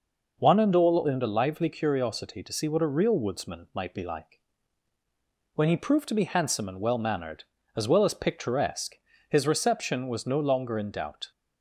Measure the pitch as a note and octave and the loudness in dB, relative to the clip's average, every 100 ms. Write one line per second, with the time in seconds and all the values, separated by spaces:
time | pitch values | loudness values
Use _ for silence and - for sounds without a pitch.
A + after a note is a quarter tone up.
0 | _ _ _ _ B2+ F#3+ A3 F3+ E3+ E3+ | _ _ _ _ 4 6 4 6 6 4
1 | D3+ C3 A#2 G#2 C3+ D#3 E3 - D3+ C#3 | 0 -2 0 0 0 0 -6 -2 0 0
2 | A#2+ - G2 - F2 - D#3 D#3 D#3+ C#3 | -2 -4 -10 -12 -10 -6 -2 0 0 2
3 | A3 G3 G#2 F2+ - E2 F2 - F#2 - | 2 2 0 -4 -10 -12 -10 -8 -6 -6
4 | F2 D#2+ - _ _ _ _ _ _ _ | -6 -8 -12 _ _ _ _ _ _ _
5 | _ _ _ _ _ - D#3 E3+ - D4+ | _ _ _ _ _ 0 2 2 2 0
6 | - G#3+ F#3 F#3 D3 - G2 F#2 A2 A#2+ | 2 -2 0 0 0 -4 -6 -2 -2 0
7 | A2 G2 E2 D#2 - _ _ - A2 F3+ | -2 -4 -6 -14 -18 _ _ -6 2 4
8 | G3 - - - - B2+ F#2+ - - - | 4 0 -4 -4 -4 -2 -2 -4 -12 -14
9 | _ _ _ D3+ C3+ D#3 A#3 A3 - C3 | _ _ _ 0 2 0 0 0 -2 -4
10 | C3 A2+ B2+ C#3 C#3+ C3 B2 A2 G#2 F#2+ | -4 -6 -2 -2 2 0 0 -4 -4 -6
11 | D#2 - - _ _ _ | -8 -10 -16 _ _ _